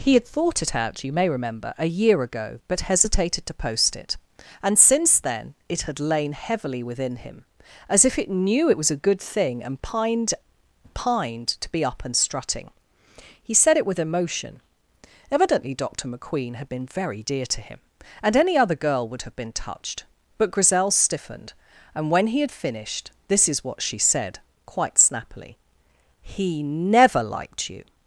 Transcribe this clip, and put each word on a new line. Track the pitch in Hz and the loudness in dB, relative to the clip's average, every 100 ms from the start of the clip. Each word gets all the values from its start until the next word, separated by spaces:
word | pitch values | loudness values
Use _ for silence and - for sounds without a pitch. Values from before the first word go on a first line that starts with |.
He | 277 | 6
had | 254 | 4
thought | - 294 339 - | 4 0 0 0
it | 160 | -2
out, | 123 113 - | -2 -4 -6
you | 135 | -4
may | 156 185 | 0 0
remember, | 131 120 113 113 - | 0 -4 -6 -10 -4
a | |
year | 165 170 226 180 | -2 2 4 4
ago, | 123 117 110 117 - | 0 -6 -8 -10 -6
but | 180 - | -6 0
hesitated | 185 - - 175 - | 4 4 4 2 -2
to | - | -8
post | - 127 113 - | -6 -4 0 0
it; | - - - _ - - - | 0 -10 -12 _ -20 -20 -4
and | 302 311 | 0 6
since | - 285 330 - | 6 6 4 2
then | 139 113 120 - _ | 0 -6 -10 -18 _
it | 170 | -6
had | - 143 | -6 -4
lain | 151 156 147 | 0 0 -2
heavily | 139 - 226 147 127 | -6 -6 -4 -4 -6
within | 120 120 131 123 | -6 -4 -4 -6
him, | - - _ _ - - - | -12 -16 _ _ -20 -20 0
as | 202 | 4
if | 262 - | 4 2
it | 214 | -2
knew | 185 190 240 330 | 0 2 2 4
it | 170 | 2
was | 156 | 0
a | 143 | 0
good | 196 196 | 0 0
thing | - 214 156 120 | -2 -2 -2 -2
and | 131 135 | -8 -10
pined | - 220 226 226 226 - _ _ _ _ - | -6 -2 -2 -2 -2 -6 _ _ _ _ -14
pined | - 247 240 131 117 120 | -6 -2 -2 -4 -6 -8
to | - - | -8 -6
be | 165 | -2
up | 135 - | -2 -2
and | 127 | -4
strutting. | 120 - 135 - - - _ _ _ _ - - - | -2 -2 -4 -6 -8 -10 _ _ _ _ -20 -20 -20
He | - | 0
said | 220 311 311 | 4 6 4
it | 202 | 2
with | 180 | -2
emotion; | 160 175 170 - 113 - _ _ _ _ - - - | 0 0 -2 -4 -10 -16 _ _ _ _ -20 -20 -4
evidently | 285 370 - 131 | 2 4 2 -2
Doctor | 131 131 - 131 | -6 -6 -6 -10
McQueen | 120 - 151 120 117 | -12 -6 -4 -4 -10
had | 139 | -10
been | 127 127 | -8 -6
very | - 180 107 | -6 -4 -6
dear | 110 139 127 | -4 -4 -2
to | 113 | -6
him, | 104 - _ _ - - | -8 -18 _ _ -20 -2
and | - 233 | 2 4
any | 349 320 | 4 4
other | 220 156 | 2 2
girl | 151 135 117 | 0 0 -2
would | 123 | -8
have | 120 - | -10 -10
been | 113 | -8
touched; | - - - - - - _ _ _ | -8 -10 -10 -10 -12 -16 _ _ _
but | 208 | 0
Grizel | 196 185 185 196 | 2 4 4 2
stiffened, | - - 156 - 113 113 - _ - - - | 2 0 -2 -8 -16 -16 -20 _ -20 -12 -4
and | 156 | 2
when | 175 220 | 4 4
he | 254 | 0
had | 294 | -2
finished, | - 147 110 107 - - _ _ | -2 -6 -6 -8 -10 -12 _ _
this | - - | 2 2
is | 143 | 0
what | 131 - | -6 -6
she | - 107 | -6 0
said, | - 147 98 - _ _ - | 0 0 -2 -10 _ _ -10
quite | - 165 - | -4 -2 4
snappily: | - 120 - - - - _ _ _ _ _ _ | 4 2 -10 -16 -18 -20 _ _ _ _ _ _
"He | - - 185 156 | -14 -4 -2 -2
never | 147 151 185 220 254 127 | -4 -2 4 6 6 4
liked | 107 - - - - | -4 -8 -10 -10 -10
you." | 92 - _ | -10 -18 _